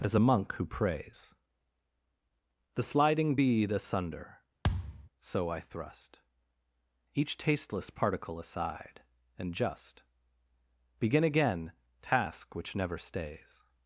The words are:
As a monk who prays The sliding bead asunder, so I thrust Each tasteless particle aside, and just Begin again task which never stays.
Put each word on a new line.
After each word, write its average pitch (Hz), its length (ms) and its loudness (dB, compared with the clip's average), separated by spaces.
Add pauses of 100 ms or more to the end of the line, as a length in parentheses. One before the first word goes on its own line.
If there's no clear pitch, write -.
As 104 120 0
a 107 40 8
monk 110 360 6
who - 100 -4
prays - 720 -4 (1400)
The 117 80 -2
sliding 151 520 4
bead 120 380 4
asunder, 90 720 -4 (760)
so 90 300 -2
I 82 100 -4
thrust - 580 -14 (960)
Each 147 240 -2
tasteless - 540 -2
particle 90 480 -2
aside, - 640 -8 (340)
and 92 160 -4
just - 480 -4 (1000)
Begin 127 240 4
again 135 500 0 (280)
task - 540 -2
which - 200 -8
never 90 220 0
stays. - 680 -10 (180)